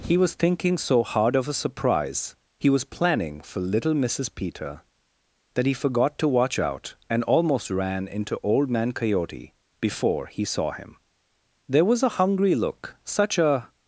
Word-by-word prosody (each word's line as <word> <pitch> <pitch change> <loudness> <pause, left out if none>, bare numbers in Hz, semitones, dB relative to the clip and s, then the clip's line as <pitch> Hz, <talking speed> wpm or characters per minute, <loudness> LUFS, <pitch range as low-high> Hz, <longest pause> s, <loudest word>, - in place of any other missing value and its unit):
He 170 - +2
was 180 -2 +3
thinking 180 +1 +1
so 125 -7 +3
hard 115 +2 +1
of 130 0 +1
a 145 - -3
surprise - - -1 0.2
he 140 - +4
was 135 -2 +3
planning 85 - -1
for 95 - -8
little 110 +12 0
Missus 130 -2 0
Peter 90 -6 -8 0.7
that 125 - +1
he 135 - +3
forgot 135 +2 0
to 155 - +2
watch 125 -2 +2
out - - -3 0.2
and 115 +1 +1
almost 145 -4 +2
ran 95 0 -2
into 105 +1 -5
Old 135 +7 +2
Man 115 0 0
Coyote 95 - -3 0.2
before - - -1
he - - -5
saw - - -1
him. - - -13 0.7
There 150 +6 +5
was 235 +4 +3
a 255 - +1
hungry 195 0 +3
look, - - -4
such 205 -1 +1
a 145 -7 +2
135 Hz, 170 wpm, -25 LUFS, 115-170 Hz, 0.7 s, There